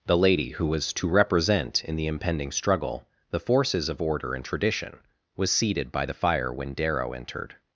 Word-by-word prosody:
The 85 Hz, -, +4 dB
lady 95 Hz, 0 st, +4 dB
who -, -, -3 dB
was 75 Hz, -1 st, 0 dB
to 90 Hz, -, -1 dB
represent, 90 Hz, -4 st, +3 dB
in 80 Hz, -, -5 dB
the 80 Hz, 0 st, -2 dB
impending 75 Hz, -2 st, -3 dB
struggle, -, -, 0 dB, 0.2 s
the 85 Hz, -, -2 dB
forces 120 Hz, -, +2 dB
of -, -, -5 dB
order 75 Hz, -5 st, -2 dB
and 65 Hz, -1 st, -5 dB
tradition -, -, -2 dB, 0.4 s
was 95 Hz, -1 st, 0 dB
seated 100 Hz, -, +1 dB
by -, -, -1 dB
the -, -, -6 dB
fire 65 Hz, -1 st, +1 dB
when 70 Hz, +2 st, -7 dB
Darrow 80 Hz, -4 st, -1 dB
entered. 60 Hz, -1 st, -9 dB
80 Hz, 185 wpm, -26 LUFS, 70-90 Hz, 0.4 s, The